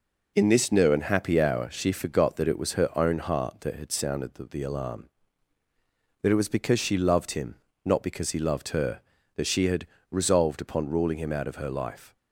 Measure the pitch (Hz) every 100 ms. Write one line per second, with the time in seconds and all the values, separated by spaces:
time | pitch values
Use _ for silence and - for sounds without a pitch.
0 | _ _ _ - 107 120 - 101 82 73
1 | 76 98 - 82 76 62 60 - 95 -
2 | 85 90 76 - 80 - 78 - 85 -
3 | 82 82 - 78 62 - - - 76 -
4 | 71 69 64 - - 73 69 71 64 55
5 | 57 _ _ _ _ _ _ _ _ _
6 | _ _ 101 104 104 110 - 120 - 98
7 | 90 87 - - 62 - _ _ 95 80
8 | 90 - 80 80 80 73 - 80 67 -
9 | _ _ _ - 76 - 92 90 82 _
10 | _ 92 90 90 80 69 69 82 73 82
11 | 85 78 78 73 71 - 73 67 62 -
12 | - _ _